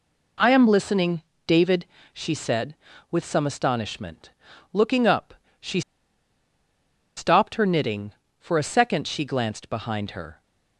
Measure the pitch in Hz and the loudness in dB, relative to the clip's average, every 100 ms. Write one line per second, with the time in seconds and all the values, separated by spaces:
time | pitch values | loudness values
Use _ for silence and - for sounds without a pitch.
0 | _ _ _ - 220 262 233 202 - 202 | _ _ _ 0 4 6 6 4 2 0
1 | 175 170 _ _ - 170 180 180 - _ | 0 -2 _ _ 2 4 4 0 -2 _
2 | _ - - 151 - 113 123 - _ - | _ -12 -6 -6 -2 -4 -4 -12 _ -20
3 | _ 170 - 170 147 - 147 120 104 - | _ -6 -2 -2 -2 -2 -2 -2 -4 -10
4 | 92 78 - _ _ - _ 190 226 254 | -12 -14 -20 _ _ -20 _ -2 0 2
5 | 226 143 _ - _ _ - 185 - _ | 2 0 _ -20 _ _ -6 -6 -6 _
6 | _ _ _ _ _ _ _ _ _ _ | _ _ _ _ _ _ _ _ _ _
7 | _ - - 175 220 - 202 165 127 104 | _ -10 2 2 2 0 0 2 -2 -6
8 | 104 _ _ _ - 165 147 - 240 170 | -10 _ _ _ -4 -2 0 0 0 -2
9 | 127 - 139 131 113 107 - 113 120 107 | -4 -8 -4 -2 -2 -6 -8 -8 -6 -6
10 | 101 95 78 - _ _ _ | -6 -10 -14 -18 _ _ _